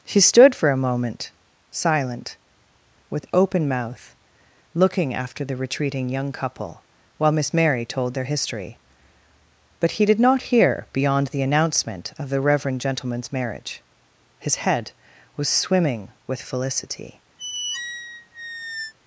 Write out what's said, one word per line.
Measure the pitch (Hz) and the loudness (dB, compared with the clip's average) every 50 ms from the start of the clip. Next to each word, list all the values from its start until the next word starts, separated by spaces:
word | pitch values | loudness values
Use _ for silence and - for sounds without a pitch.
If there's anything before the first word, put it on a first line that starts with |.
| _ | _
She | - - 208 | 2 2 4
stood | 190 - - 233 254 277 - | 4 6 10 10 10 10 8
for | - - 147 | 4 2 2
a | 135 | 4
moment, | 131 135 127 123 123 123 117 101 - - - _ _ _ _ _ _ _ _ | 4 2 2 0 0 -2 -2 -4 -8 -12 -14 _ _ _ _ _ _ _ _
silent, | - - - 170 156 151 135 127 120 120 - - - _ _ _ _ _ _ _ _ _ _ _ _ _ _ _ | -10 -2 0 2 2 2 0 -2 -6 -8 -10 -14 -16 _ _ _ _ _ _ _ _ _ _ _ _ _ _ _
with | 147 151 - _ - | -6 -6 -6 _ 2
open | 185 190 185 - 180 156 | 2 2 2 2 -2 0
mouth, | 143 131 127 120 113 127 - - - - _ _ _ _ _ _ _ _ _ _ _ _ | 0 -2 -2 -4 -6 -10 -14 -18 -20 -20 _ _ _ _ _ _ _ _ _ _ _ _
looking | 165 185 185 - 196 160 131 110 | 2 2 2 2 0 -2 -2 -2
after | - 127 131 - - 143 | -4 -6 -6 -6 -8 -6
the | 131 135 | -6 -4
retreating | 127 131 127 - - 151 139 131 135 127 127 | -6 -4 -6 -4 -4 -4 -2 -2 -2 -4 -2
young | 127 135 139 143 | -4 -4 -4 -6
couple, | 135 - - 127 _ - 107 87 - - _ _ _ _ _ _ _ | -6 -6 -6 -6 _ -6 -10 -10 -10 -14 _ _ _ _ _ _ _
while | _ 156 151 | _ 2 2
Miss | 151 156 143 - - | 2 2 0 0 0
Mary | 165 165 156 135 120 120 | 2 2 2 2 0 -4
told | - - 131 123 123 127 | -4 -4 -2 -2 -2 -2
their | 131 131 | -4 -4
history; | 127 147 143 - - 131 107 92 80 120 _ _ _ _ _ _ _ _ _ _ _ _ _ _ _ _ _ _ _ _ _ | -2 -4 -4 -4 -6 -6 -8 -8 -10 -14 _ _ _ _ _ _ _ _ _ _ _ _ _ _ _ _ _ _ _ _ _
but | - 170 | -2 -2
he | - - 208 | 2 2 4
did | 196 214 202 | 4 4 6
not | 240 254 269 262 - | 6 4 4 2 0
hear | - 247 240 185 135 113 - - _ - | 2 4 4 6 4 2 0 -6 _ -2
beyond | 135 135 139 139 139 139 | 0 0 2 2 2 0
the | 135 - 139 | 0 -2 -2
announcement | 135 135 143 151 160 165 - - - 117 101 87 - - - - | 0 2 4 4 4 2 0 -2 -4 -4 -8 -10 -12 -14 -10 -10
of | 147 131 | -6 -2
the | 139 135 | -2 0
reverend | 135 147 147 143 - 139 131 127 | 2 2 2 2 0 -4 -4 -2
gentleman's | - 135 131 - - 127 120 120 120 - | -2 -2 -4 -2 -4 -6 -6 -6 -6 -6
marriage; | - 131 127 117 90 62 _ - - - _ _ _ _ _ _ _ _ _ _ _ | -4 -4 -4 -4 -6 -8 _ -12 -14 -14 _ _ _ _ _ _ _ _ _ _ _
his | _ - 147 - | _ -4 -4 -4
head | - - 196 156 120 110 - _ _ _ _ _ - - _ _ | -2 0 0 0 0 -2 -8 _ _ _ _ _ -20 -20 _ _
was | - 147 - | -6 -4 -2
swimming | - - - - 190 185 175 147 123 110 95 - - _ _ | 0 -2 0 2 2 2 2 2 0 -4 -8 -14 -20 _ _
with | - 131 - | -8 -8 -8
felicity. | - - - 127 127 135 - - - - - - - - - _ _ _ _ _ - 988 988 988 988 960 960 988 988 988 988 988 988 960 960 932 932 _ _ 932 932 906 880 906 906 880 880 906 906 906 - _ _ | -6 -6 -6 -4 -4 -2 -4 -6 -6 -8 -12 -12 -12 -16 -18 _ _ _ _ _ -14 -10 -8 -6 -6 -6 -6 -6 -8 -10 -10 -12 -14 -16 -18 -20 -20 _ _ -14 -12 -12 -12 -12 -12 -10 -10 -10 -10 -12 -14 _ _